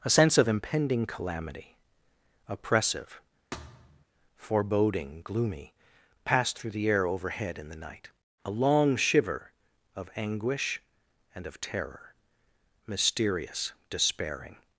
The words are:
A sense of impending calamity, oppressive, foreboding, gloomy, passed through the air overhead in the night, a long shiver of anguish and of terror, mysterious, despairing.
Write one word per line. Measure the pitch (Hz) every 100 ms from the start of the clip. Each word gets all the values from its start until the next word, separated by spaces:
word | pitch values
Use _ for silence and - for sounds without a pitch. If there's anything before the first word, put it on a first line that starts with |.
A | 131
sense | - 156 156
of | 117
impending | 107 - 156 143 123
calamity, | 110 - 90 82 80 69 - _ _ _ _ _ _ _ -
oppressive, | 98 - 113 - 76 - - _ _ _ - - - - - _ _ _
foreboding, | _ - 110 104 104 107 95 69 76
gloomy, | - 104 117 76 - _ _ _ _ _
passed | - 135 120 -
through | 117
the | 104 107
air | 101
overhead | 90 92 87 - 101 78
in | 76
the |
night, | 80 78 - - _ _ _ -
a |
long | 107 135 147 147 123
shiver | - 151 98 65 - _ _ _ _
of | 98 92 -
anguish | 107 107 113 139 - - _ _ _ _ _
and | 92 80
of | -
terror, | - 101 76 - - _ _ _ _ _ _ _ -
mysterious, | 98 - - 107 90 69 - - - _
despairing. | 82 - - 78 71 - - _